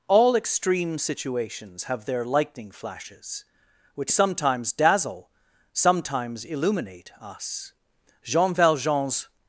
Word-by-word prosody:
All 235 +5 +7
extreme 185 -7 0
situations 120 - -5
have 125 -5 -6
their 125 -1 -3
lightning 140 -5 -2
flashes - - -11 0.5
which 140 -1 -3
sometimes 140 - +2
dazzle, 160 -1 +2 0.4
sometimes 135 -10 +1
illuminate 155 - -3
us. - - -9 0.5
Jean 180 +3 +2
Valjean's 150 -5 +2
145 Hz, 95 wpm, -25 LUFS, 125-175 Hz, 0.5 s, All